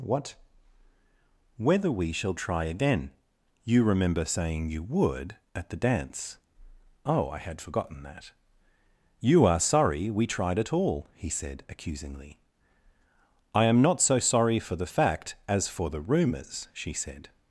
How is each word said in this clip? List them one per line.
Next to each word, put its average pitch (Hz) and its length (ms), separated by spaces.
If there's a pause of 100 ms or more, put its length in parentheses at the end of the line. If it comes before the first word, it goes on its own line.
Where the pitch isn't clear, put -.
'What?' 131 320 (1200)
'Whether 175 340
we 90 200
shall 95 220
try 85 320
again; 90 460 (520)
you 117 200
remember 92 420
saying 80 440
you 78 120
would 95 560 (160)
at 95 160
the - 80
dance?' 90 640 (680)
'Oh, 135 240
I 73 80
had 80 240
forgotten 80 420
that!' 71 280 (880)
'You 139 260
are 82 140
sorry 101 500
we 110 160
tried 92 320
at 113 160
all!' 151 400
he - 160
said 69 400
accusingly. 71 720 (1120)
'I 110 120
am 117 160
not 151 200
so 131 160
sorry 117 420
for - 160
the 90 120
fact - 480 (120)
as 101 200
for 85 220
the 76 120
rumours,' 113 720
she - 200
said. 71 360 (220)